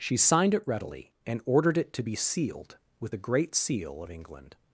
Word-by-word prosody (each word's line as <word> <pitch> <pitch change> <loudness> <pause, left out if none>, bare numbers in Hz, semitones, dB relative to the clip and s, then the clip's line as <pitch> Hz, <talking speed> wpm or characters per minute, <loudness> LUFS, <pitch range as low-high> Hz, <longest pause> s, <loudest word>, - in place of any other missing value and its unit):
She 125 - -2
signed 175 - +6
it 210 - -4
readily, 110 -6 -7 0.2
and 115 -1 -6
ordered 155 +6 +3
it 165 - -2
to 125 - -5
be 115 -3 -6
sealed 105 - -3 0.2
with - - -9
the - - -8
great - - -2
seal - - -1
of 85 0 -14
England. 75 -5 -18
120 Hz, 205 wpm, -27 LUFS, 100-165 Hz, 0.2 s, signed